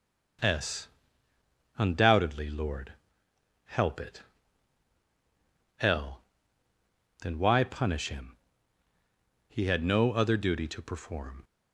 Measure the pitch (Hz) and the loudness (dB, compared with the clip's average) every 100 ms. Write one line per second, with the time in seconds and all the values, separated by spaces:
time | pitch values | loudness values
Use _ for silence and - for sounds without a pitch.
0 | _ _ _ _ 110 78 - - - _ | _ _ _ _ 0 0 -4 -10 -14 _
1 | _ _ _ _ _ _ _ - 101 82 | _ _ _ _ _ _ _ 0 0 6
2 | 110 107 85 71 76 76 76 71 69 - | 6 6 4 -4 -8 -6 -6 -6 -12 -20
3 | _ _ _ _ _ _ _ - 90 - | _ _ _ _ _ _ _ -2 -2 -2
4 | 69 - - _ _ _ _ _ _ _ | -14 -16 -20 _ _ _ _ _ _ _
5 | _ _ _ _ _ _ _ _ 107 80 | _ _ _ _ _ _ _ _ 0 0
6 | 69 67 _ _ _ _ _ _ _ _ | -4 -14 _ _ _ _ _ _ _ _
7 | _ _ - 80 98 113 - - 117 78 | _ _ -8 2 4 4 2 -2 -2 -2
8 | - 71 64 _ _ _ _ _ _ _ | -4 -10 -14 _ _ _ _ _ _ _
9 | _ _ _ _ _ - 95 87 85 104 | _ _ _ _ _ -2 0 0 2 4
10 | 120 110 110 110 98 85 78 - - 90 | 4 2 2 2 0 -2 -4 -8 -10 -10
11 | - 82 67 65 - _ _ | -8 -10 -10 -14 -20 _ _